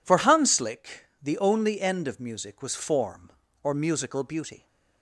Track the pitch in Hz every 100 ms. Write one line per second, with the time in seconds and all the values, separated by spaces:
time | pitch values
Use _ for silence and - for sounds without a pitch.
0 | - 180 220 320 269 - 113 - - -
1 | _ _ 139 156 196 220 214 202 185 185
2 | 143 104 120 110 101 - 127 - - 147
3 | 104 90 - _ _ _ 143 143 160 151
4 | 131 139 131 156 147 - _ _ _ _